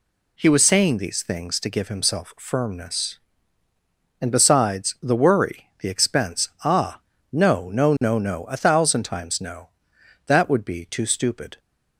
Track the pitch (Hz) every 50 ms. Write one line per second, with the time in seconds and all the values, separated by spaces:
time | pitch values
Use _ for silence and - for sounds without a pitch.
0 | _ _ _ _ _ _ _ _ - 160 147 139 - - 190 196 202 175 123 98
1 | 98 - - - - - 95 85 87 85 - - - 110 101 107 98 - 104 95
2 | - - 113 90 85 - - - - - - 131 123 110 92 87 82 - - -
3 | - - - _ _ _ _ _ _ _ _ _ _ _ _ _ _ _ _ _
4 | _ _ _ _ 131 120 117 123 - - 151 135 120 104 95 98 101 - - _
5 | - 123 120 117 135 175 196 185 110 - - - _ _ _ _ - 95 92 -
6 | - - - 143 113 90 87 - - - _ _ - 143 175 185 117 90 - -
7 | _ _ _ _ _ _ - 151 196 190 123 90 90 90 98 120 143 151 151 139
8 | 120 110 113 113 101 101 92 82 85 - 131 - - 175 156 160 165 147 - 120
9 | 107 - - 87 87 87 - - 92 85 87 87 82 _ _ _ _ _ _ _
10 | _ - _ _ _ - 139 160 175 - 147 117 101 - 87 85 85 _ - -
11 | 113 - - - - 123 117 - - - - _ _ _ _ _ _ _ _